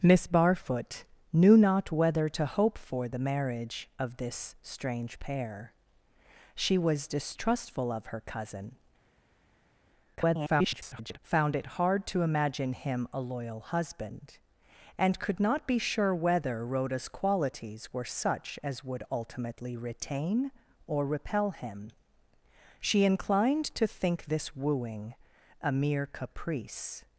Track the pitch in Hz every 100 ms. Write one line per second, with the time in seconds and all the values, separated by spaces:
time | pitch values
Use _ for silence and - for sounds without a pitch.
0 | 175 180 - 170 175 185 - 123 - -
1 | - - _ 160 185 226 202 190 - 156
2 | 165 160 156 - 147 - 220 - - 127
3 | 123 123 135 139 135 120 117 - - -
4 | 127 123 123 - - - - - 135 120
5 | 117 - - 139 117 101 123 _ _ _
6 | _ _ _ - - - - 185 165 147
7 | - 143 - - - 240 - - 123 113
8 | - 113 - 113 107 101 104 123 _ _
9 | _ _ _ _ _ _ _ _ _ _
10 | _ - 165 165 147 151 - - - -
11 | 117 - - 165 151 143 131 - 180 196
12 | - 185 165 151 147 135 131 123 143 123
13 | 120 139 127 127 117 110 - 170 170 -
14 | 107 101 - - _ _ _ - - -
15 | 190 185 - 185 202 294 - 240 - -
16 | 202 175 170 175 139 117 117 131 131 127
17 | - - 196 196 139 - 113 110 - 127
18 | 120 - 202 131 - - 143 131 127 123
19 | - 127 113 - 120 - 123 120 120 -
20 | - 139 160 220 269 - _ _ - 147
21 | 139 147 - 208 208 - 120 101 107 _
22 | _ _ _ _ _ _ - - - 208
23 | 196 190 - 196 233 302 302 - 233 -
24 | 180 175 - 151 - 135 143 139 117 110
25 | 107 - - _ _ - 147 135 147 143
26 | 139 - 151 - - 147 123 - - -
27 | -